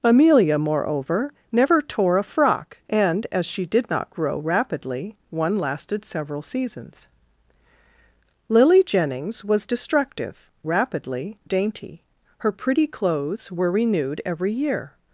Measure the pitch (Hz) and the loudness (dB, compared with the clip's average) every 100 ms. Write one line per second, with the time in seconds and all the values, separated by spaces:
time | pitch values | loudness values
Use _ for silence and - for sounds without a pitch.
0 | 240 240 320 285 160 151 151 151 - 147 | 6 6 8 6 6 2 0 -2 -2 -4
1 | 135 175 285 _ _ 226 269 330 - - | -2 -4 -4 _ _ 0 4 2 2 0
2 | 185 185 202 - 277 147 - - - 214 | 2 2 0 2 2 2 -6 -20 -4 0
3 | 190 175 226 185 175 - 175 220 240 160 | 2 0 -2 -4 -4 -6 0 0 0 -6
4 | - - 156 143 156 185 262 156 131 127 | -4 -4 -4 -2 -2 -2 -2 -6 -6 -8
5 | 196 - _ 160 160 208 143 147 - 208 | -8 -14 _ -4 -2 -2 -4 -6 -6 -8
6 | - 165 147 147 - 254 254 - 120 - | -6 -8 -6 -8 -6 -6 -6 -8 -16 -20
7 | - _ _ _ _ _ _ _ _ _ | -20 _ _ _ _ _ _ _ _ _
8 | _ _ _ _ _ 226 277 370 370 190 | _ _ _ _ _ 4 6 6 4 0
9 | 147 127 160 226 208 214 - 240 - 302 | 0 -4 -8 -8 -2 -2 0 -6 0 0
10 | 269 - 107 - _ _ 156 175 247 147 | 0 -6 -10 -10 _ _ -2 -2 -2 -4
11 | 135 127 175 214 _ 185 208 - - 165 | -6 -6 -8 -12 _ -2 -2 -6 -16 -18
12 | _ _ _ _ 214 202 - 269 302 - | _ _ _ _ -4 -2 0 0 0 0
13 | 185 156 143 208 - 175 180 196 233 180 | -2 0 -4 -6 -8 -2 0 0 0 0
14 | 135 156 - 165 190 233 294 180 135 _ | -2 -6 -8 -4 -4 -2 -2 -4 -8 _
15 | _ | _